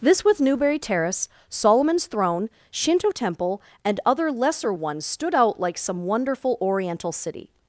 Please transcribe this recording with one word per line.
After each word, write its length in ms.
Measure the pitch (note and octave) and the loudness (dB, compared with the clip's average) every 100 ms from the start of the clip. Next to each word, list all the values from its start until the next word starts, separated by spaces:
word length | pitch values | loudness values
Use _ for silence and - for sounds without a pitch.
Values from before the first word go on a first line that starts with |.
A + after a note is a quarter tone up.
This 220 | B3 F#4 | 4 4
with 140 | G#4 G#4 | 4 4
Newberry 400 | C4+ C#4 C#4+ D4+ | 2 2 2 0
Terrace, 480 | - F3+ E3 F#3+ - _ _ | -2 0 0 -2 -8 _ _
Solomon's 600 | - G#3+ A#3 D4+ E4+ - | 2 4 6 4 0 -2
Throne, 420 | G#3+ F#3 E3+ G#3+ _ _ | 0 0 0 -6 _ _
Shinto 400 | - - F4+ G#4 | -4 0 2 2
Temple 500 | - G#3+ E3 F3+ G3+ _ _ | -2 -4 -2 -4 -4 _ _
and 140 | G3+ G3+ | -4 0
other 280 | - C4+ D#4+ | 0 2 0
lesser 420 | A#3+ C4 D#4+ B3 | 0 -2 0 -4
ones 340 | F3+ D#3 D3+ - | -4 -4 -6 -8
stood 300 | - D#4+ D#4+ | -6 -2 2
out 240 | A3+ - | 2 2
like 180 | F3+ E3+ | -4 -4
some 280 | - F3+ F3 | -6 -6 -2
wonderful 520 | A3 C4 B3+ C4 A#3+ | -2 -2 -2 -2 0
Oriental 500 | F#3+ G3 F#3 E3+ F3+ | 0 0 -2 -4 -6
city. 380 | - E3 - - _ | -6 -10 -10 -18 _